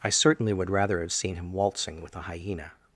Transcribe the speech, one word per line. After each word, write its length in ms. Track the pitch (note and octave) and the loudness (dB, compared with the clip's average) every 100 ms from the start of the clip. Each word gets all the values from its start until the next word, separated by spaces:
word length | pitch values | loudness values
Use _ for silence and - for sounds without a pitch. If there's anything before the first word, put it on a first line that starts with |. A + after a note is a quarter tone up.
I 60 | A2 | 2
certainly 440 | - D#3 D#3 A2 | 4 4 4 2
would 160 | F#2+ F2+ | 0 2
rather 300 | G2 G2+ F2+ | 2 2 2
have 100 | E2+ | -2
seen 240 | - F#2+ | -4 -4
him 180 | F2 F2 | -6 -6
waltzing 480 | F#2+ G2+ - - D#2+ | 0 0 0 -8 -8
with 140 | E2+ | -12
a 60 | E2 | -10
hyena! 500 | E2 E2+ F#2 F2 D2+ - _ | -10 -8 -6 -6 -8 -18 _